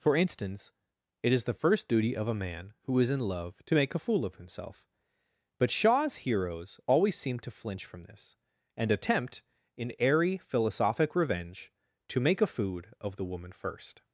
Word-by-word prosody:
For 150 -2 +5
instance, 100 - -1 0.5
it 120 - +3
is 130 -2 +4
the 120 - -2
first 185 - +2
duty 115 +1 +2
of 110 0 -3
a 115 - +1
man 95 -1 -7
who 130 -2 0
is 125 0 +4
in 140 - 0
love 90 -7 -5
to 160 - +3
make 140 -3 +4
a 170 - -1
fool 210 +3 0
of 95 - -8
himself; 90 0 -14 0.7
but 125 - +4
Shaw's 250 - +3
heroes 90 -6 -2
always 190 +9 +5
seem 125 -3 -4
to 125 - -10
flinch 100 -4 -9
from 85 -1 -16
this, - - -21 0.4
and 115 0 -1
attempt, 125 - 0 0.3
in 120 0 -6
airy, 165 +8 +4
philosophic 115 - +1
revenge, 90 - -2 0.4
to - - -1
make 160 - +3
a 215 - +6
food 100 - -5
of 100 -2 -7
the 95 - -5
woman 90 0 -9
first. - - -10
115 Hz, 180 wpm, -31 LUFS, 95-150 Hz, 0.7 s, a